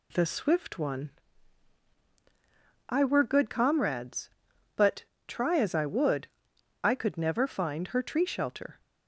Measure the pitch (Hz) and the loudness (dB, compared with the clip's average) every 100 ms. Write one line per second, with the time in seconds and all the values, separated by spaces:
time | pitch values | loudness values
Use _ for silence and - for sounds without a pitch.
0 | _ - 170 - - 349 - - 147 131 | _ -2 -2 -2 0 0 0 -6 -4 -4
1 | 147 _ _ - - _ _ _ _ _ | -8 _ _ -20 -20 _ _ _ _ _
2 | _ _ _ _ _ _ _ _ - 269 | _ _ _ _ _ _ _ _ -4 0
3 | 269 285 262 277 214 226 254 311 185 127 | 4 4 4 2 2 0 2 2 0 -2
4 | 127 - - _ _ _ _ - 202 - | -6 -10 -12 _ _ _ _ 2 2 2
5 | - _ - - 254 349 208 160 151 196 | -20 _ -14 -4 0 2 2 0 0 0
6 | 285 143 - _ _ _ _ _ 190 254 | 2 0 -4 _ _ _ _ _ -2 0
7 | 180 165 160 170 269 - 165 151 180 247 | -2 -2 -2 0 -4 -2 -4 -4 -4 -4
8 | - 302 359 - 135 - - - _ _ | -2 -2 -2 -2 -6 -6 -14 -16 _ _